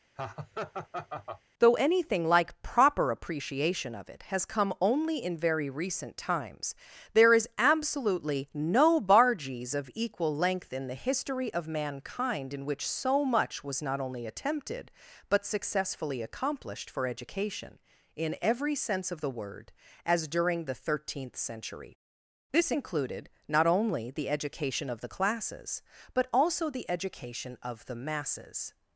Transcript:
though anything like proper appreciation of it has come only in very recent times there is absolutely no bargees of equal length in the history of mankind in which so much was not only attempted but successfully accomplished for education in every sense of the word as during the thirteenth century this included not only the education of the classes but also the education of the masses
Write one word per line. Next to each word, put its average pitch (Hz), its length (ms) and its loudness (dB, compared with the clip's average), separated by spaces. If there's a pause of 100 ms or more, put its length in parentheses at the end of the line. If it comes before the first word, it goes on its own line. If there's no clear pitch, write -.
(1600)
though 233 160 10
anything 277 520 2
like 170 340 4
proper 233 500 4
appreciation 139 840 -4
of 101 160 -12
it - 140 -18
has 190 200 -2
come 202 340 0
only 294 460 2
in 175 140 -2
very 156 320 2
recent 143 480 -6
times 135 560 -4 (400)
there 226 180 10
is 226 240 4
absolutely 220 960 2
no 247 480 4
bargees 175 720 4
of 143 220 -2
equal 214 400 0
length 180 380 0
in 135 160 -4
the 127 80 -6
history 254 580 -4
of 165 140 -2
mankind 147 840 -4
in 139 120 -6
which 143 220 -4
so 277 360 0
much 233 380 0
was 139 200 -6
not 139 180 -2
only 127 260 -4
attempted 190 640 -6 (400)
but 202 160 2
successfully 165 760 -2
accomplished - 680 -6
for 127 160 -2
education 190 720 -6 (380)
in 156 260 -2
every 247 320 2
sense 185 380 -2
of 156 80 -8
the 143 100 -2
word 104 420 -8 (320)
as 170 220 2
during 170 380 0
the 139 100 -4
thirteenth 143 640 -4
century 87 600 -10 (540)
this 330 220 2
included 139 580 -4 (160)
not 156 220 4
only 170 420 2
the 135 180 -4
education 143 600 -2
of 120 140 -4
the 120 60 -8
classes - 760 -4 (320)
but 254 180 2
also 320 380 2
the 247 180 -8
education 135 720 -6
of 120 240 -8
the 120 100 -6
masses - 800 -6 (220)